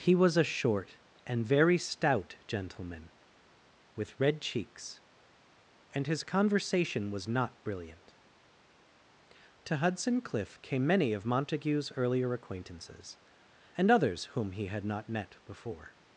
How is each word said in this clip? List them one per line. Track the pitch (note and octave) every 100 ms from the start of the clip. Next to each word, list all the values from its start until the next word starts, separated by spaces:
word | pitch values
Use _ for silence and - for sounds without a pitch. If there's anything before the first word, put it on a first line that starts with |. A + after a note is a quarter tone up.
He | -
was | F3+ F#3
a | D#3+
short | D3 - B2+ G2+ F2+ - - - -
and | A#2+
very | A2 C#3 E3 F3
stout | - - D#3 A#2+ - - -
gentleman | G#2+ F#2 - F2 E2 D#2+ _ _ _ _ _ _ _ _
with | - G#2+ -
red | C3+ D3+
cheeks, | - A#2+ F#2 - - - _ _ _ _ _ _ _ _ _
and | C#3+ C#3
his | D#3
conversation | - F#3+ G#3 G3+ - F#3 E3 A#2 G2+
was | G2+ G2
not | B2 A#2+ -
brilliant. | - F#2+ E2 E2 - _ _ _ _ _ _ _ _ _ _ _ _ - - _
To | - D3
Hudson | E3+ F#3 - B3
Cliff | A#3+ A#2+ F#2+ -
came | - C3 C3+
many | F#3+ C3+
of | G#2 G#2+
Montague's | B2 C#3+ D3+ D3+ D3 C#3 -
earlier | B2 B2+ B2+
acquaintances, | B2 - F#2 - E2+ - - - - _ _ _ _ - -
and | G3
others | A#3+ C3 E2+ - C3+
whom | G2+
he | F#2+ F#2+
had | G#2
not | G#2 G#2 A2
met | A2 F#2+ - -
before. | G2 A#2 D#2+ D#2 _ _